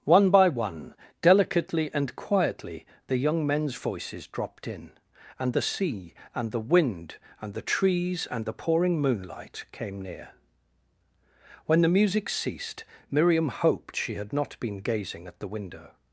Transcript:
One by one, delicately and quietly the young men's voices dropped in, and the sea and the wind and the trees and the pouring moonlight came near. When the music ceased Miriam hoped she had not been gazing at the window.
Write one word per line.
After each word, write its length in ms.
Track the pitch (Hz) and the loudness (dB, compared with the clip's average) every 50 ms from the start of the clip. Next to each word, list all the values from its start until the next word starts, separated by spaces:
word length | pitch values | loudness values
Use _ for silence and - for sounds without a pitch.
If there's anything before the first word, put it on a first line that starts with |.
| _ | _
One 280 | 151 160 202 202 190 | 6 6 6 8 8
by 180 | 175 196 190 180 | 6 6 6 6
one, 460 | 143 120 113 98 85 78 78 - - _ - - _ _ | 2 0 -2 -2 -4 -8 -12 -14 -16 _ -20 -20 _ _
delicately 680 | - 165 190 208 185 - - 175 - - - 160 156 147 - | 6 6 8 8 6 2 0 -2 -2 0 -2 -2 -2 0 0
and 220 | 147 143 139 - | -2 -2 -2 -4
quietly 720 | - - - 208 196 170 123 101 - - 92 85 80 - _ - _ _ | -12 -4 0 2 2 2 0 -2 -6 -10 -10 -10 -12 -14 _ -20 _ _
the 120 | - 135 | -2 -2
young 280 | 123 131 147 160 165 151 | 2 2 2 2 2 0
men's 300 | 143 143 151 151 143 120 | 0 0 0 0 -2 -6
voices 500 | - - 120 98 87 - - - 90 - | -4 -4 -4 -4 -4 -8 -10 -10 -12 -12
dropped 420 | - - - 107 - _ - - | -10 -6 -6 -6 -6 _ -12 -10
in, 260 | 120 104 82 80 80 - _ _ _ _ - - - - | -8 -8 -8 -12 -16 -18 _ _ _ _ -20 -20 -20 -8
and 160 | _ 131 127 | _ -4 0
the 100 | 120 139 | 0 0
sea 520 | - - - - 196 170 117 98 90 85 _ - - - _ | -2 -2 -4 -2 -2 -2 -2 -6 -10 -14 _ -20 -20 -10 _
and 200 | 127 117 110 113 | -6 -6 -4 -4
the 80 | 113 | -4
wind 560 | 110 120 165 180 160 123 98 85 85 - - - _ - - _ | 0 4 4 4 4 4 -2 -4 -10 -14 -16 -20 _ -20 -14 _
and 120 | - 107 98 | -10 -8 -8
the 80 | 107 | -8
trees 640 | - - - - 196 190 180 175 175 180 180 165 - | -6 -4 -2 0 2 2 2 0 -2 -2 -4 -6 -6
and 180 | - - 117 110 | -6 -6 -4 -4
the 80 | - 113 | -6 -8
pouring 480 | - - 165 160 165 180 180 170 156 | -6 -2 0 0 2 2 2 2 2
moonlight 640 | 143 139 120 98 92 87 80 - - - - - - _ - | 2 2 0 0 -2 -10 -12 -12 -14 -14 -14 -16 -16 _ -10
came 280 | - 120 101 98 98 | -10 -8 -8 -8 -8
near. 300 | 95 92 85 76 71 - - _ _ _ _ _ _ _ _ _ _ _ _ _ _ _ _ _ _ _ _ _ _ - - - _ | -8 -10 -10 -12 -14 -18 -20 _ _ _ _ _ _ _ _ _ _ _ _ _ _ _ _ _ _ _ _ _ _ -20 -20 -14 _
When 160 | - 160 170 | 2 4 4
the 80 | 170 165 | 6 6
music 400 | 175 196 214 196 175 214 208 - | 6 4 4 4 2 -2 -4 -4
ceased 560 | - - - 123 87 - - - - - - _ - - _ _ | -8 -6 -6 -6 -6 -6 -12 -12 -14 -14 -18 _ -20 -20 _ _
Miriam 380 | 135 147 165 175 165 160 165 135 | 2 4 4 4 4 4 2 -2
hoped 480 | - - - 165 113 - _ - - | -2 2 2 2 2 2 _ -10 -8
she 180 | - - - 107 | -8 -6 -6 -6
had 160 | 101 104 104 | -6 -6 -4
not 260 | - 143 147 - - _ | -4 -4 -4 -4 -6 _
been 160 | - 110 104 | -6 -6 -6
gazing 500 | 98 98 120 113 107 98 - - 85 87 | -4 -2 -2 -2 -2 -4 -6 -10 -12 -14
at 140 | 90 - _ | -16 -12 _
the 80 | 104 92 | -10 -8
window. 420 | 104 107 101 90 87 82 80 - _ _ _ _ | -6 -8 -8 -8 -12 -14 -18 -20 _ _ _ _